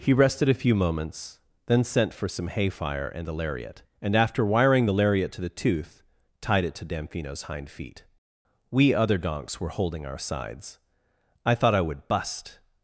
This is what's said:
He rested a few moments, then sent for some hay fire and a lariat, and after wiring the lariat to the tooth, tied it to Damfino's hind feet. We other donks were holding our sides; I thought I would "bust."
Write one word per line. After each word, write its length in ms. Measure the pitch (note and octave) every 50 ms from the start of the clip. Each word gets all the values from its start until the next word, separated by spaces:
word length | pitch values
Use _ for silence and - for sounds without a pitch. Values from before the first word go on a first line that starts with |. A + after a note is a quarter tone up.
He 120 | - C#3 C3+
rested 360 | B2+ C3+ C3+ - - D3 C3+
a 60 | B2+
few 180 | - - B2 A2+
moments, 640 | G2+ F#2 E2+ D#2+ D#2+ D#2 D#2 - - - - - _ _ _ _ _ _
then 160 | - A#2+ B2 A#2+
sent 280 | - - B2+ A2 F2+
for 160 | - - G#2
some 200 | F#2 - - F2
hay 240 | E2+ - A2 G2+ F#2+
fire 360 | - - E2+ D2 C#2+ C#2 C#2
and 200 | - - E2+ E2+
a 40 | E2
lariat, 520 | D#2+ D#2+ E2 D#2 C#2 B1 A1+ A#1 - - - _ _ _
and 140 | - G#2 G2+
after 280 | A2 A2+ G#2+ - - A2+
wiring 440 | G2+ G#2 A2+ B2+ C3+ C3+ C3 A#2+
the 80 | G#2 F#2+
lariat 400 | G2+ G#2 G#2 G2+ G2 F2+ - -
to 80 | -
the 80 | F2+ E2+
tooth, 540 | _ - - C3 F2+ D2+ D2 - _ _ _ _ _ _ _ _ _ _
tied 240 | - - G#2+ G2 F2+
it 100 | D#2+ -
to 100 | - -
Damfino's 580 | D#2 F2 D#2+ D#2 - - F2+ D2+ C#2 C#2+ - -
hind 260 | - D#2 D2 C#2+ C#2
feet. 360 | - - C#2+ B1 - - - _ _ _ _ _ _ _ _ _ _ _ _ _
We 220 | A#2 C3 C#3+ C#3 -
other 240 | F2+ A2+ G#2 G#2+
donks 420 | F2+ D#2+ E2+ D#2 D2 C2 - - -
were 80 | F#2
holding 380 | D#2+ - - F#2+ E2+ D#2 D#2+ D2
our 120 | C#2 C2+
sides; 640 | - - - - C2+ A#1+ G#1+ A#1 C#2 - - - _ _ _ _ _ _ _ _ _ _ _ _ _ _
I 80 | A#2+ A#2+
thought 220 | - - A#2 G#2
I 60 | G2
would 260 | F2 D#2+ C#2+ C#2 -
"bust." 520 | _ G#2+ F#2+ - - - - - - - _ _ _ _ _